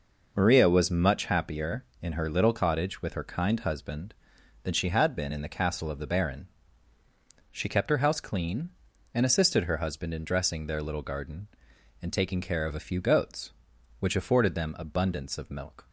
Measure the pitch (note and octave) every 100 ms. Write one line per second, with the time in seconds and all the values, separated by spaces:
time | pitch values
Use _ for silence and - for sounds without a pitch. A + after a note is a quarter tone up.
0 | _ _ _ - G2+ C3 F#2 F2+ E2+ F2
1 | F2+ G#2 - F2 - D2+ D#2 A#2 - _
2 | E2+ D#2+ D#2+ E2 A2 A2+ F2 D#2+ F#2 -
3 | E2+ - D2+ - F2+ A2 F2 D2 - D2+
4 | G2 - _ _ _ _ - E2+ F2+ G2+
5 | D#3 G2+ D2 D2 D2+ - F2+ - D#2+ C#2+
6 | C#2+ F2+ E2 C2+ - _ _ _ _ _
7 | _ _ _ - _ - - - - D3
8 | D3 D#3 - G2 E2+ G#2 F3 - _ _
9 | _ A#2 B2+ - F#3 A2+ E2+ D#2 D#2+ -
10 | E2+ D#2+ D#2+ F#2 F2+ D#2+ D#2 D#2 D2+ D2+
11 | D2 C#2+ C#2+ D2+ G#2 _ - - _ _
12 | F2 - F#2+ F2+ - E2+ D#2+ D#2 - F2+
13 | A#2 D3+ - - - - _ _ _ -
14 | F#2 F#2+ - B2+ G#2 E2+ D#2 - D#2+ F2+
15 | F#2+ D#2+ C#2 - D2+ C#2+ C#2 - -